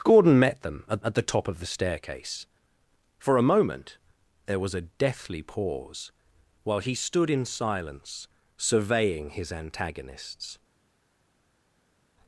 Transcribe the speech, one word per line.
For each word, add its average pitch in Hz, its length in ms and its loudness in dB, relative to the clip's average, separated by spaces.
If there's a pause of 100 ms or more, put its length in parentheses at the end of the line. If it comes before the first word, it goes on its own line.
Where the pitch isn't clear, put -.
Gordon 175 360 10
met 127 240 2
them 76 260 -8
at 107 140 -2
at 113 140 0
the 117 60 4
top - 260 -2
of 90 100 -6
the 87 80 -10
staircase. - 800 -6 (720)
For 135 180 2
a 123 120 4
moment, 147 500 0 (480)
there 98 140 -2
was 95 140 -4
a 90 80 -4
deathly 87 600 -4
pause, 76 680 -8 (500)
while 107 160 -2
he 123 160 -4
stood 170 360 -2
in 135 160 0
silence, 90 800 -6 (280)
surveying 104 760 0
his 87 220 -10
antagonists. 78 1040 -10 (1700)